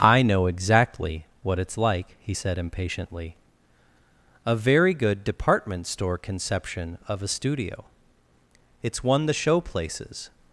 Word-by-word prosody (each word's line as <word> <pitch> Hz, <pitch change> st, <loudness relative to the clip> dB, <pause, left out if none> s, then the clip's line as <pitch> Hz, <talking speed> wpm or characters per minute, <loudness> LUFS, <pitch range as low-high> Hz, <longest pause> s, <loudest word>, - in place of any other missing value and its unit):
"I 115 Hz, +4 st, +9 dB
know 95 Hz, -6 st, +4 dB
exactly 95 Hz, -3 st, +2 dB, 0.2 s
what 95 Hz, -1 st, -1 dB
it's 95 Hz, 0 st, -5 dB
like," 110 Hz, -5 st, 0 dB
he 100 Hz, -, -7 dB
said 90 Hz, -1 st, -3 dB
impatiently. 85 Hz, -1 st, -7 dB, 1.1 s
"A 115 Hz, 0 st, +3 dB
very 150 Hz, +11 st, +6 dB
good 105 Hz, -, 0 dB
department 85 Hz, -2 st, 0 dB
store 90 Hz, -2 st, -2 dB
conception 90 Hz, -2 st, -5 dB
of 105 Hz, -2 st, -4 dB
a 100 Hz, -, -6 dB
studio. 130 Hz, +6 st, -3 dB, 0.9 s
It's -, -, -4 dB
one 135 Hz, +4 st, +3 dB
the 150 Hz, -, +3 dB
show 155 Hz, +3 st, +3 dB
places." 85 Hz, -, -7 dB
100 Hz, 130 wpm, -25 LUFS, 90-120 Hz, 1.1 s, I